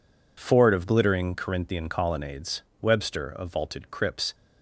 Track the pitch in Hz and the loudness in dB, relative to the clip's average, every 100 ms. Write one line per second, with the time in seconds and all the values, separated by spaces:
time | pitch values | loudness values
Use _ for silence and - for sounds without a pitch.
0 | _ _ _ - - 127 120 95 92 113 | _ _ _ -20 2 6 6 4 2 4
1 | 101 95 90 90 - 92 87 90 80 - | 4 2 -2 -4 -4 -4 -4 -6 -6 -2
2 | 85 78 71 71 90 - _ _ 107 113 | -2 -2 -6 -10 -10 -12 _ _ 2 2
3 | - - 69 - 90 80 76 71 - - | 0 -6 -8 -10 -6 -6 -6 -10 -14 -4
4 | 98 - - - _ _ | -4 -4 -10 -10 _ _